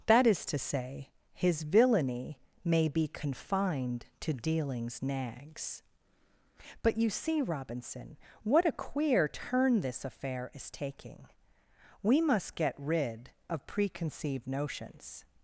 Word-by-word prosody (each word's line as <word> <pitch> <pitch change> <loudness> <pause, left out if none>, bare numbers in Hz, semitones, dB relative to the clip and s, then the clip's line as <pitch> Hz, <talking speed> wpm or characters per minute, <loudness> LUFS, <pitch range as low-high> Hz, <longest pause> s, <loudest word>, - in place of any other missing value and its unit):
That 235 +2 +8
is 210 -6 +4
to 145 - -1
say, 135 0 -4 0.2
his 175 -3 +1
villainy 155 - +4 0.2
may 165 -2 +4
be 155 +1 +1
confined 140 -4 -2 0.2
to 155 - -1
dealings 130 -4 -2
nags. 135 +2 -5 1.0
But 225 -1 +4
you 225 0 +3
see, 320 +8 0
Robinson, 130 - -6 0.3
what 300 +11 +5
a 335 - +5
queer 285 - +2
turn 255 - +2
this 130 -6 -4
affair 130 0 -6
is 140 - -9
taking. 140 -1 -9 0.8
We 255 +10 +5
must 260 - +2
get 160 - +1
rid 140 -5 -2 0.2
of 165 -5 -5
preconceived 155 - -3
notions. 140 +1 -6
155 Hz, 120 wpm, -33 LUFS, 130-205 Hz, 1.0 s, That